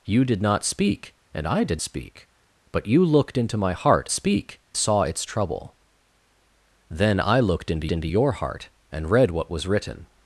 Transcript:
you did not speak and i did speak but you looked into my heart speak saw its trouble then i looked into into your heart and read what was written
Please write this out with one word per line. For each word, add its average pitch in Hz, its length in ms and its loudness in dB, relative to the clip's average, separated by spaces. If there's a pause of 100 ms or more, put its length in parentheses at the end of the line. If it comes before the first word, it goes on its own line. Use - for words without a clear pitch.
you 120 200 2
did 117 160 0
not 104 240 2
speak - 500 -4 (180)
and 78 140 -6
i 160 160 0
did 80 180 -2
speak - 480 -12 (420)
but - 140 -4
you 139 180 4
looked 147 340 2
into 117 200 -2
my 95 140 0
heart 92 400 2
speak - 500 -2 (140)
saw 104 260 2
its - 220 -4
trouble - 520 -6 (1120)
then 95 300 2
i 117 200 4
looked 92 300 0
into 80 220 -2
into 82 160 -2
your 107 260 0
heart - 380 -8 (220)
and 78 180 -6
read 117 200 6
what 82 200 -4
was 78 160 -6
written 92 400 -4 (200)